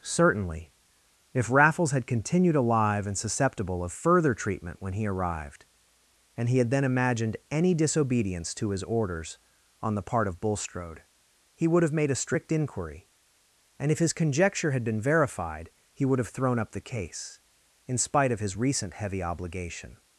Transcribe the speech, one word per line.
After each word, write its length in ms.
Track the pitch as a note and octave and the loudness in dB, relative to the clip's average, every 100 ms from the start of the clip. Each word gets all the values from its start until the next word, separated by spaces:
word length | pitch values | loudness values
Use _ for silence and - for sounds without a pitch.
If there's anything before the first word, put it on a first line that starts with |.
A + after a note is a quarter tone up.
Certainly, 680 | - - E3+ G2 F#2 D#2+ E2 _ _ _ _ _ _ | -4 4 4 4 -2 -6 -10 _ _ _ _ _ _
if 200 | C3 A#2 | -2 4
Raffles 400 | C3 D3+ D#3 E3 | 6 6 4 0
had 160 | C3+ - | 0 -2
continued 480 | A#2 - F3+ F3+ | -4 0 2 4
alive 500 | D3+ A#2 A2+ G#2+ G#2 | 4 4 4 4 2
and 120 | G2+ G2 | -2 -4
susceptible 680 | G#2+ - C3+ - F2+ F2+ | -4 0 0 0 -6 -4
of 80 | F2 | -6
further 420 | - E3 F3+ D#3 | -2 2 4 4
treatment 480 | A2+ A2 F#2+ E2+ - | 0 -4 -4 -8 -8
when 120 | F#2+ | -6
he 120 | G2 | -4
arrived, 600 | G#2+ F#2+ F2+ D#2+ C#2+ - - _ _ _ _ _ _ | -2 -2 -2 -4 -8 -16 -20 _ _ _ _ _ _
and 140 | - A#2+ | -4 0
he 80 | B2+ | 2
had 140 | A#2 | 2
then 120 | C3+ | 2
imagined 540 | C3+ B2+ B2+ A#2 A2+ - _ | 2 2 2 0 -2 -4 _
any 240 | D3 F3+ | 0 2
disobedience 800 | E3+ D#3 D#3+ C3+ A#2+ G2 F2 D#2+ | 2 2 2 2 0 0 -4 -8
to 160 | - G#2+ | -4 -2
his 100 | G2 | -2
orders 540 | D#2 A2+ G2+ E2 D#2+ - _ _ _ _ | -2 -2 -2 -4 -8 -14 _ _ _ _
on 160 | A2+ | -4
the 60 | G#2 | -4
part 260 | - A#2+ G2+ | 0 0 0
of 140 | E2+ | -2
Bulstrode, 600 | A2 G#2 - F2+ E2+ D#2+ _ _ _ _ _ | -2 -2 -6 -10 -12 -16 _ _ _ _ _
he 140 | _ E3 | _ 2
would 160 | E3+ | 4
have 100 | E3 | 4
made 180 | D#3 D3 | 2 0
a 40 | |
strict 360 | B2+ - D#3+ - | 0 -2 -4 0
inquiry, 580 | D#3+ D3 - E2 D#2+ _ _ _ _ _ _ _ _ | -2 -2 -4 -10 -12 _ _ _ _ _ _ _ _
and 140 | C#3 | -2
if 80 | D#3 | 2
his 140 | E3 | 0
conjecture 580 | - D#3 C3+ G3 - D#3+ | 2 0 4 2 2 -2
had 120 | C3+ | 0
been 180 | A#2 A2 | -2 -2
verified 680 | B2 D#3+ C#3 - E2 D#2 F2 _ _ | 2 2 2 -2 -8 -8 -14 _ _
he 120 | - | -2
would 140 | C#3 B2+ | 0 2
have 100 | A2+ | 0
thrown 280 | - C3 A#2+ | -2 0 0
up 140 | G#2+ | -2
the 100 | G2 | -8
case, 580 | - A#2+ E2 - - - _ _ _ _ | -8 -10 -8 -10 -14 -18 _ _ _ _
in 120 | - B2 | -6 -4
spite 340 | - D3 C3+ | 2 2 2
of 80 | A2 | 2
his 180 | G#2 F#2 | -2 0
recent 380 | C3 C3+ G2 | 0 0 -6
heavy 280 | - G#2+ F#2+ | -6 -6 -4
obligation. 800 | F2 F2 F2+ F#2 E2+ - A#1 - _ | -4 -4 -6 -8 -8 -10 -16 -20 _